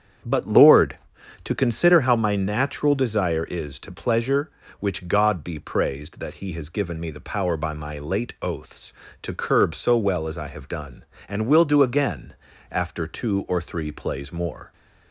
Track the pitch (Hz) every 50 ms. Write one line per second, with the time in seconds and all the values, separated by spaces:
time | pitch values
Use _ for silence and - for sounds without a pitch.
0 | _ _ _ _ - 113 131 131 - 98 107 117 139 156 139 107 80 69 - -
1 | - - _ _ - - - - - - 123 - 131 120 113 - - 175 175 160
2 | 127 131 120 117 110 104 104 101 95 98 104 117 135 143 - - - 147 143 135
3 | 131 113 104 107 92 87 82 80 82 - 87 85 78 73 69 - - - 87 -
4 | - 123 113 117 113 127 139 143 147 - _ _ _ - - _ - 101 92 -
5 | 90 87 98 101 107 107 104 82 73 87 82 76 - - - 104 87 76 69 71
6 | 76 78 - - 85 78 - - 101 95 80 82 78 78 - 107 98 85 85 80
7 | 82 82 73 - - - - 101 98 90 85 76 76 78 76 76 76 76 76 73
8 | 73 80 92 107 120 - - _ - 90 82 73 76 - - - - - _ -
9 | - - - - - - 87 - - - 135 120 104 85 80 - - 123 120 117
10 | 101 98 90 82 80 80 78 82 76 71 69 76 69 - 85 78 73 67 62 55
11 | - _ _ - - - 101 104 110 117 147 160 170 143 147 147 139 123 120 143
12 | 143 - 78 64 58 - - _ _ - - - - - - 90 87 - - -
13 | 82 76 - - - 113 101 98 - - 90 87 82 - - 85 78 76 73 -
14 | - 85 71 69 71 67 - 85 87 82 - 52 - - _ _ _ _ _ _
15 | _ _